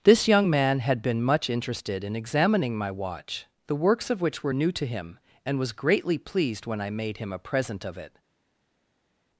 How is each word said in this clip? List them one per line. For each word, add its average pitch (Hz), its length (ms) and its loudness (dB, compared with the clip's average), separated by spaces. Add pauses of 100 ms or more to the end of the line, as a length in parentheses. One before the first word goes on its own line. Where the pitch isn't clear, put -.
This 220 240 8
young 202 220 6
man 139 300 4
had 123 240 0
been 117 200 0
much 135 280 0
interested 117 540 -4
in 104 120 -4
examining 147 580 0
my 104 160 -4
watch, 95 560 -8 (200)
the 147 100 -2
works 190 320 0
of 202 140 -2
which 160 200 -2
were 139 120 -2
new 147 180 2
to 170 160 -4
him, 95 320 -8 (260)
and 139 140 -2
was 127 140 -2
greatly 165 460 0
pleased 139 480 -4
when 110 140 -4
I 101 100 -4
made 107 260 -4
him 101 160 -8
a 92 60 -8
present 120 460 -4
of 90 140 -8
it. 78 180 -16 (1200)